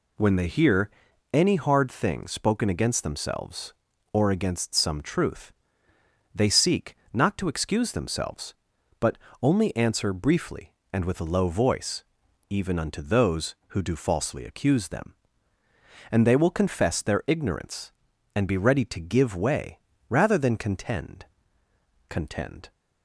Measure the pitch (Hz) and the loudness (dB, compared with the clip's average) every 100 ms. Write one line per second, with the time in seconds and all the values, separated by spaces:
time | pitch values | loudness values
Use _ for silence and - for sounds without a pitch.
0 | _ - 104 95 87 143 156 95 101 _ | _ 0 2 2 0 2 4 4 0 _
1 | _ _ _ 139 190 190 147 139 135 - | _ _ _ 2 4 2 2 2 2 -2
2 | 107 64 - - 110 110 107 85 113 - | -4 -4 -8 -2 0 0 0 0 0 0
3 | 82 76 - - - - - _ _ _ | -4 -6 -6 -6 -8 -14 -16 _ _ _
4 | _ 107 104 92 95 90 - - - 76 | _ 2 2 2 -2 -4 -4 -2 -2 -4
5 | - - 143 - - _ _ _ _ _ | -4 -2 -2 -4 -20 _ _ _ _ _
6 | _ _ _ - 104 - 185 147 - _ | _ _ _ -2 2 2 2 0 -4 _
7 | _ 107 170 - 180 - - 208 240 - | _ 0 0 0 -6 -4 -2 -2 -2 -4
8 | 67 - - - - _ _ _ _ _ | -6 -6 -6 -8 -16 _ _ _ _ _
9 | 117 - - - 127 196 220 - 117 - | 0 0 -20 0 2 4 2 2 0 0
10 | 107 92 135 165 - 69 - _ _ 95 | -2 0 2 2 0 -14 -16 _ _ -4
11 | 90 87 80 90 92 85 127 - - - | -2 -4 0 2 2 2 0 0 -6 -10
12 | _ _ _ _ _ 101 92 87 78 - | _ _ _ _ _ -4 -2 -2 -4 -8
13 | 76 113 107 80 - - _ 101 87 82 | 0 2 2 0 -6 -12 _ -4 -2 -4
14 | - 80 - 69 58 - 143 131 92 - | -2 -2 -2 -10 -14 -4 0 0 -2 -12
15 | - _ _ _ _ _ _ _ _ - | -14 _ _ _ _ _ _ _ _ -20
16 | - 113 113 131 170 - 196 - 85 - | 0 4 6 6 4 2 -2 2 0 0
17 | - 101 - 160 131 69 50 - - _ | 0 0 0 -2 -2 -4 -8 -14 -16 _
18 | _ _ _ 107 95 95 107 139 113 87 | _ _ _ -4 0 2 4 2 0 -8
19 | 82 117 135 90 110 147 - - _ _ | 0 2 2 0 -2 -2 -6 -18 _ _
20 | _ 127 214 196 131 110 107 95 - 101 | _ 2 4 4 2 0 -2 -4 -4 -6
21 | - - - _ _ _ _ _ _ _ | -8 -16 -20 _ _ _ _ _ _ _
22 | _ - 76 - 64 - - _ _ _ | _ -6 -6 -8 -10 -12 -20 _ _ _